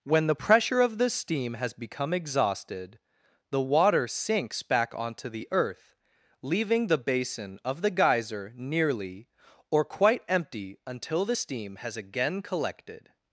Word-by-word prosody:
When 160 +2 +3
the 155 -1 +3
pressure 225 - +5
of 240 -3 +2
the 245 +1 +3
steam 135 - -2
has 120 -1 -4
become 140 +6 -6
exhausted, 115 - -2 0.5
the 135 - +1
water 150 +9 +4
sinks 215 -2 -1
back 115 - +1
onto 115 +2 -6
the 110 -1 -9
earth, - - -1 0.5
leaving 225 - +1
the 160 - +4
basin 125 -6 -3
of 135 +8 -4
the 210 - +3
geyser 110 - +2
nearly 125 - -2 0.4
or 150 -1 +3
quite 215 +5 +3
empty 120 - -3
until 155 +8 -3
the 240 +4 0
steam 110 - -5
has 115 0 -7
again 125 - -2
collected. 445 - -6
135 Hz, 145 wpm, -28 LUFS, 115-185 Hz, 0.5 s, pressure